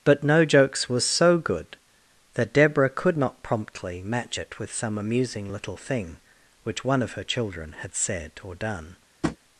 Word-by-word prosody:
But 145 Hz, 0 st, +5 dB
no 155 Hz, +3 st, +6 dB
jokes 135 Hz, -3 st, +5 dB
was 125 Hz, -2 st, +2 dB
so 175 Hz, +1 st, +6 dB
good 165 Hz, -, -5 dB, 0.6 s
that -, -, -2 dB
Deborah 145 Hz, -2 st, +6 dB
could 160 Hz, +5 st, 0 dB
not 130 Hz, -3 st, -2 dB
promptly 95 Hz, -6 st, -6 dB
match 115 Hz, +4 st, -4 dB
it -, -, -10 dB
with -, -, -9 dB
some 110 Hz, -3 st, -3 dB
amusing 110 Hz, -2 st, -3 dB
little 100 Hz, +2 st, -9 dB
thing 100 Hz, -, -6 dB, 0.5 s
which -, -, -6 dB
one 130 Hz, +1 st, +2 dB
of 110 Hz, -, -4 dB
her 100 Hz, -, -9 dB
children 95 Hz, -10 st, -5 dB
had -, -, -11 dB
said -, -, -2 dB
or 90 Hz, -, -13 dB
done. 90 Hz, -4 st, -8 dB
120 Hz, 170 wpm, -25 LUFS, 100-140 Hz, 0.6 s, no